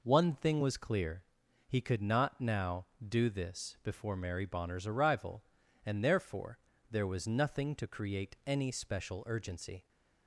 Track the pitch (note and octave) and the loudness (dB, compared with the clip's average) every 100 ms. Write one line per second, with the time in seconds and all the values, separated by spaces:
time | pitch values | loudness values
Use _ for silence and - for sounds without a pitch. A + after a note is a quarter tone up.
0 | A#2 C#3+ F3 C#3+ D#3+ D3+ C#3 - - G#2+ | 8 6 6 2 2 4 2 0 0 0
1 | E2 F2 _ _ _ _ _ B2+ - A#2 | 0 -4 _ _ _ _ _ -2 0 0
2 | G#2 A2+ C#3 - A#2+ G#2 F#2 F2+ - _ | 4 4 2 0 0 0 0 -4 -8 _
3 | G#2+ A#2 A#2+ G2 F2 F2 - - - - | 0 2 2 2 -6 -6 -12 -8 -8 -4
4 | G#2+ F#2+ F2+ F2+ F#2+ F2 F2 F2+ G2+ A2+ | -4 -2 -2 -2 -2 -4 -4 -4 -4 2
5 | D#3 C3 F2+ G#2+ _ _ _ _ G#2+ G#2 | 2 2 -4 -10 _ _ _ _ -4 0
6 | B2 F#3 - G2 F2 - _ _ _ A2 | 2 2 0 -8 -8 -12 _ _ _ -2
7 | G2 F#2 A2 A#2 D3 - C#3 D3 A2+ - | 0 -2 0 0 0 0 -4 -4 -6 -4
8 | G#2 G2 G2 - - C#3 C3 - - G2 | -4 -2 -6 -8 -4 -2 -2 -4 -6 -6
9 | - F#2 A#2 A2+ G2+ E2+ - F#2 _ _ | -4 -8 -4 -6 -4 -10 -10 -12 _ _
10 | _ _ | _ _